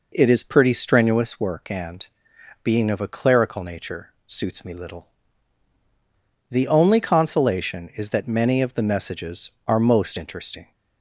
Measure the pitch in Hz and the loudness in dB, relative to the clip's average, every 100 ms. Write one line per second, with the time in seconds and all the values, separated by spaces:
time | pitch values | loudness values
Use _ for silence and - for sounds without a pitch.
0 | _ - 123 123 - 147 127 120 - 127 | _ 2 4 4 4 4 4 2 4 4
1 | 113 113 117 - 101 82 - 98 85 90 | 4 0 -2 -4 -6 -6 -8 -8 -8 -12
2 | - _ _ _ - - - 113 107 101 | -18 _ _ _ -20 -8 -2 0 0 -2
3 | 101 - 131 127 107 101 87 85 - 85 | -6 0 2 4 2 -4 -10 -12 -12 -12
4 | - _ - - 95 - 92 87 87 87 | -14 _ -10 -6 -6 -8 -14 -12 -12 -14
5 | _ _ _ _ _ _ _ _ _ _ | _ _ _ _ _ _ _ _ _ _
6 | _ _ _ _ _ 120 131 156 180 226 | _ _ _ _ _ -2 2 4 6 4
7 | - 165 160 165 131 92 - 90 85 - | 2 2 2 2 0 0 -6 -10 -12 -10
8 | 104 107 120 113 120 131 127 - 107 101 | -4 -4 -2 0 0 0 -2 -2 -2 -2
9 | - 90 85 87 - _ - 110 117 113 | -4 -8 -8 -10 -12 _ -2 2 4 4
10 | 95 - 82 87 - 87 85 _ _ _ | 2 -6 -8 -8 -8 -8 -18 _ _ _